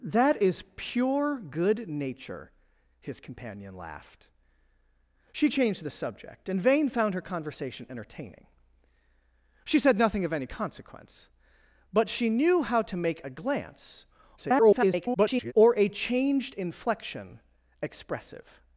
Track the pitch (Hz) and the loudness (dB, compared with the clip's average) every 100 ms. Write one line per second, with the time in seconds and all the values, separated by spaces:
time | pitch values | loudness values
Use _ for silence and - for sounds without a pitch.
0 | 175 214 269 302 190 - - - - 240 | 0 2 4 4 2 2 -10 -14 -4 0
1 | 254 277 294 277 170 151 180 220 202 147 | 2 2 0 -2 -6 0 2 0 -2 -4
2 | 135 120 - 87 - _ _ _ _ _ | -4 -6 -10 -12 -12 _ _ _ _ _
3 | - - - 139 120 101 98 92 85 73 | -12 -10 -12 -12 -12 -12 -12 -12 -12 -12
4 | - - - _ _ _ _ _ _ _ | -16 -20 -20 _ _ _ _ _ _ _
5 | _ _ _ - 294 269 240 185 151 - | _ _ _ 0 0 4 2 0 -8 -6
6 | 135 101 - - - 185 208 285 285 240 | -8 -8 -18 -14 -4 2 4 4 2 0
7 | 214 185 - 175 151 - 135 - 123 123 | 0 -2 -6 -6 -6 -8 -8 -8 -12 -12
8 | 104 - 113 - _ _ _ _ _ _ | -12 -14 -14 -16 _ _ _ _ _ _
9 | _ _ _ _ _ _ - 302 277 208 | _ _ _ _ _ _ 0 4 4 4
10 | 226 202 175 156 127 - 190 - - - | 2 2 -2 -2 -4 -6 -8 -8 -18 -20
11 | - - - _ _ _ _ _ _ 196 | -20 -20 -20 _ _ _ _ _ _ 0
12 | 226 - 233 226 320 359 226 233 - 180 | 0 0 0 2 4 2 2 -2 -2 -2
13 | 170 160 139 131 208 285 85 - - - | -2 -4 -10 -8 -4 -4 -6 -14 -18 -18
14 | - _ _ - 143 254 220 202 202 175 | -20 _ _ -12 0 6 8 8 4 2
15 | - 247 214 254 120 - 226 233 202 202 | -2 2 2 2 2 6 6 6 2 0
16 | - 247 277 277 240 - 175 - - 208 | -2 0 2 0 -2 -6 -6 -4 -4 -4
17 | - 123 95 113 _ _ _ _ 151 - | -6 -12 -14 -18 _ _ _ _ -10 -10
18 | - 135 - - - - _ | -8 -8 -8 -18 -20 -20 _